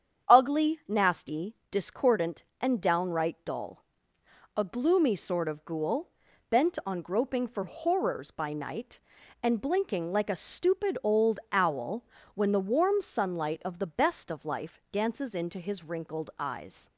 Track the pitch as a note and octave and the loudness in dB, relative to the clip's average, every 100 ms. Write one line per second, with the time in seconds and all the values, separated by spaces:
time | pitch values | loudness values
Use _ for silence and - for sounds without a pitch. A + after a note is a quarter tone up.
0 | _ _ - B3 B3+ C#4+ D#4 D#4+ - G#3 | _ _ 8 8 8 0 0 -2 -2 2
1 | F#3+ E3+ - D3+ F#3+ - _ G3+ - - | 2 2 -4 -6 -8 -12 _ -2 -2 2
2 | A#3+ G#3+ E3+ - _ _ C4 A#3 F3 E3+ | 2 4 0 -4 _ _ 0 2 2 2
3 | F#3 E3 E3 - - B2+ F#2+ F#2+ _ _ | 0 0 -2 -2 -8 -6 -6 -12 _ _
4 | _ _ _ - _ - G3 B3 C#4 F#4 | _ _ _ -20 _ -4 -4 0 2 4
5 | D4 F#3+ - F3 E3 D3+ - D#3+ D#3 B3+ | 4 2 0 0 -2 -4 -6 -2 0 -2
6 | F4 _ _ _ _ A#3 E4 - G3 F3+ | -4 _ _ _ _ 2 2 -2 -4 -6
7 | E3 G3 C4 B3 B3 - F#3+ - E4 F#4 | -2 -2 0 -2 -4 -6 -6 -4 0 2
8 | A3 C3+ D3 - D3+ D3+ C3+ D#3+ B3+ - | 0 -2 -8 -6 -6 -4 -6 -8 -8 -12
9 | _ - - - A#3+ A#3 C#4 F#4+ G4 F3+ | _ -20 -20 -4 0 0 0 -2 0 -4
10 | E3+ G3+ G#3 F3+ - - F4 F#4+ G4+ B3+ | 0 -2 0 0 2 2 2 2 -2 -2
11 | G#3+ G#3+ A3+ G3+ - G3 F3 C#3 A#2+ A3+ | 0 4 2 0 -2 2 2 0 -6 -8
12 | _ - - - G3+ G3+ F#3+ C4+ F#4 G4+ | _ -20 -16 -2 0 2 2 2 2 0
13 | - - F#3+ F3 D3+ D#3+ F#3+ F3 F3+ - | -2 -2 -2 -2 -4 -4 -8 -6 -6 0
14 | D#4 - - D#3 D3+ B2+ D3 - _ G3 | 0 0 -6 -8 -6 -6 -8 -16 _ -2
15 | A3+ - C4+ F#3 E3+ F#3 E3+ G3 D#3+ E3 | -2 -2 -4 -4 -4 -4 -6 -8 -6 -8
16 | D#3 D#3 D3+ - C#3+ A2 E2+ - - | -6 -8 -8 -6 -6 -6 -8 -8 -8